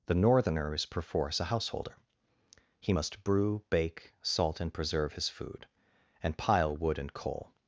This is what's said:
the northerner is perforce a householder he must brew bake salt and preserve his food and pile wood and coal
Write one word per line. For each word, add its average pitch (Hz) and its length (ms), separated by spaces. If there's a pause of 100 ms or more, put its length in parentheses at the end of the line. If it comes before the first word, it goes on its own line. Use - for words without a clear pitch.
the 90 80
northerner 87 580
is 76 120
perforce 80 540
a 87 60
householder - 500 (840)
he - 140
must 80 320
brew 101 460
bake 82 440 (100)
salt - 380
and 82 120
preserve 78 400
his - 160
food - 380 (560)
and 82 140
pile 82 380
wood 78 220
and 69 160
coal - 380 (160)